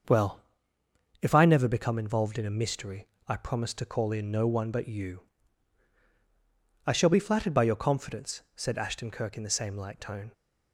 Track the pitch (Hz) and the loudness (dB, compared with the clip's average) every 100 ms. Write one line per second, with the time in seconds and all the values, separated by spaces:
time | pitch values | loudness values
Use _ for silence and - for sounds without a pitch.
0 | - 117 98 - _ _ _ _ _ _ | 4 4 4 -4 _ _ _ _ _ _
1 | _ _ - 151 165 151 127 117 - 113 | _ _ 4 8 8 6 4 0 -2 -4
2 | 107 113 107 110 107 104 117 - 101 98 | -2 0 0 -2 -4 -2 -4 -4 -10 -12
3 | - _ - 104 - 123 117 - 120 - | -14 _ -8 -8 -4 -4 -4 -6 -6 -2
4 | 110 110 104 107 117 117 113 120 117 104 | -2 -2 -2 0 2 0 -2 -4 -4 -8
5 | 95 90 _ _ _ _ _ _ _ _ | -8 -10 _ _ _ _ _ _ _ _
6 | _ _ _ _ _ _ _ _ - 135 | _ _ _ _ _ _ _ _ -2 4
7 | 175 196 196 214 202 135 117 110 - 139 | 6 4 2 0 2 2 2 2 0 0
8 | - 110 - - _ - - 113 104 - | -4 -10 -10 -12 _ -8 -6 -4 -6 -6
9 | 117 - 110 - 107 - 107 98 98 - | -10 -8 -8 -6 -4 -4 -4 -6 -10 -12
10 | - 104 107 _ _ _ _ | -10 -10 -12 _ _ _ _